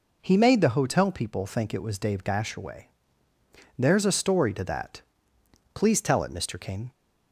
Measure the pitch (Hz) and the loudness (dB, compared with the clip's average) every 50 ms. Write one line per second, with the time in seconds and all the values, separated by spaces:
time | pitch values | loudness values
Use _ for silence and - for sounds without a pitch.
0 | _ _ _ _ - - 185 202 226 247 262 214 170 131 107 143 135 127 - 180 | _ _ _ _ 0 2 4 6 6 6 6 6 4 2 2 0 -2 2 2 2
1 | 190 196 185 - 123 104 - 98 95 - - 123 110 107 - 95 85 110 104 - | 2 0 -2 -4 -8 -4 -4 -6 -6 -4 -2 -4 -4 -2 -4 -6 -6 -6 -6 -4
2 | - 107 101 95 - - 98 104 107 - - - 95 73 57 - - _ _ _ | -2 -2 -2 -2 -2 -2 -2 -2 -2 -4 -8 -10 -12 -12 -14 -16 -20 _ _ _
3 | _ _ _ _ _ _ _ _ _ _ _ - - _ _ - 123 139 180 214 | _ _ _ _ _ _ _ _ _ _ _ -20 -20 _ _ 0 2 4 4 4
4 | 196 202 - - - - 190 180 143 107 92 - 92 87 78 62 - - - - | 2 0 0 0 0 0 2 2 2 0 0 -4 -4 -4 -4 -6 -8 -10 -16 -20
5 | _ _ _ _ _ _ _ _ _ _ _ _ _ _ _ - 190 220 220 - | _ _ _ _ _ _ _ _ _ _ _ _ _ _ _ 2 2 2 2 2
6 | - - 139 104 73 64 69 90 - - - - - - 95 98 117 123 _ _ | 2 0 0 0 0 -4 -6 -8 -8 -8 -10 -12 -10 -8 -8 -8 -8 -12 _ _
7 | _ _ _ _ _ _ | _ _ _ _ _ _